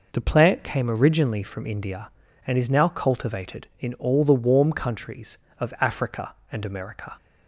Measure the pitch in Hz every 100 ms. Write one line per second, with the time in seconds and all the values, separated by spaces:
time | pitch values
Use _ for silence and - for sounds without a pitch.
0 | _ - - 156 165 233 - 139 120 113
1 | 143 160 135 107 98 - 110 104 98 95
2 | 110 _ _ _ - 127 120 135 170 -
3 | 135 123 113 98 92 - - _ 123 123
4 | 123 139 147 135 120 135 147 - 123 110
5 | - 104 107 - _ _ 120 - 127 -
6 | 123 - 98 _ _ 117 104 95 98 -
7 | - - _ _